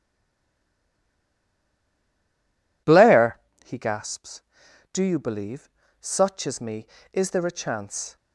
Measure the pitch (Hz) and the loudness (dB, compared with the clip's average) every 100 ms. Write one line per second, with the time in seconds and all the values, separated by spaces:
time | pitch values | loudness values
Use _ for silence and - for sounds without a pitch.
0 | _ _ _ _ _ _ _ _ _ _ | _ _ _ _ _ _ _ _ _ _
1 | _ _ _ _ _ _ _ _ _ _ | _ _ _ _ _ _ _ _ _ _
2 | _ _ _ _ _ _ _ _ - 165 | _ _ _ _ _ _ _ _ 4 8
3 | 233 135 117 - _ _ - 120 113 107 | 8 8 4 -2 _ _ -16 -8 -6 -6
4 | - - - - _ _ - - _ - | -10 -16 -16 -20 _ _ -20 -20 _ -4
5 | 190 165 123 104 101 135 _ _ _ _ | -2 -2 -4 -8 -10 -14 _ _ _ _
6 | - - 190 - 147 - 117 107 - - | -10 0 0 0 -10 -8 -10 -12 -14 -20
7 | - 190 190 190 175 - - 110 101 - | -8 -4 -2 -2 -4 -6 -8 -8 -8 -12
8 | - - _ | -12 -16 _